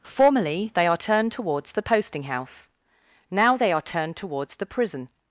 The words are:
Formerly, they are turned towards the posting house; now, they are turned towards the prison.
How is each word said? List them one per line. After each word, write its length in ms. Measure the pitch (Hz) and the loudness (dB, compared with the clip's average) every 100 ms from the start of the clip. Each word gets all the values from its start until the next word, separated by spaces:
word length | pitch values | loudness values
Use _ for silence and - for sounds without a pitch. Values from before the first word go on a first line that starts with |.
Formerly, 680 | - - 277 269 160 160 214 | -10 4 6 6 0 -2 -2
they 120 | - 175 | 2 2
are 100 | |
turned 380 | 170 - 214 226 | 2 2 0 0
towards 420 | - 196 143 - | -4 -4 -4 -4
the 100 | - | -6
posting 400 | - 220 - 151 | 0 0 0 -8
house; 460 | 139 127 131 - - _ _ _ _ _ _ | -6 -8 -8 -14 -16 _ _ _ _ _ _
now, 280 | 190 233 254 | 2 2 4
they 160 | 226 | 2
are 80 | 160 | 2
turned 340 | - 170 160 | -2 -4 -4
towards 420 | 165 190 139 143 - | -6 -6 -6 -6 -8
the 80 | |
prison. 440 | 196 - 226 135 127 _ _ | -6 -2 -4 -4 -12 _ _